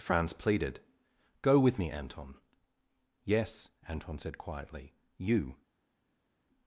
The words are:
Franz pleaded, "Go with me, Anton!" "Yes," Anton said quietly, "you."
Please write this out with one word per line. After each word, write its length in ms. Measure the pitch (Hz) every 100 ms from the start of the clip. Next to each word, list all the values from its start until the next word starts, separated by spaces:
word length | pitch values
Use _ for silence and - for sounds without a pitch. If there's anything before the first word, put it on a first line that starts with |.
Franz 320 | - 87 82
pleaded, 460 | - - - 73 - _ _ _ _ _ _
"Go 160 | 135 143
with 200 | 131 -
me, 140 | 82
Anton!" 460 | 71 69 - 67 - _ _ _ _ _ _ _ _
"Yes," 460 | - 107 110 - - _
Anton 340 | - 82 - 78
said 220 | 82 -
quietly, 540 | - 73 69 76 69 _ _ _
"you." 400 | 95 113 67 - _ _ _ _ _ _ _ _ _ _